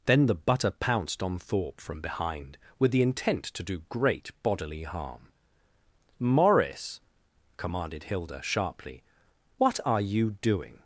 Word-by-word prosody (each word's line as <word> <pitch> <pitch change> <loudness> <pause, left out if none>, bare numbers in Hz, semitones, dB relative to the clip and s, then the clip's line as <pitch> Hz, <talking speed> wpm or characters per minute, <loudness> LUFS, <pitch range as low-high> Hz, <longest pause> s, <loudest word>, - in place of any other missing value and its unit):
Then 135 +3 +7
the 110 - +3
butter 80 -1 +2
pounced - - -1
on 90 -1 -2
Thorpe 90 - -3
from 80 - -10
behind 75 -5 -5 0.2
with 130 -1 +5
the 130 0 +5
intent 125 0 +1
to - - -6
do 90 -5 -6
great - - 0
bodily 75 +1 -2
harm. 75 -7 -9 0.9
"Morris!" 150 +12 +4 0.6
commanded 85 -3 -6
Hilda 85 -9 -6
sharply, 65 0 -3 0.5
"what 260 -1 +4
are 110 -3 +3
you 105 +1 0
doing?" 105 -5 -1
90 Hz, 135 wpm, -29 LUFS, 80-125 Hz, 0.9 s, Then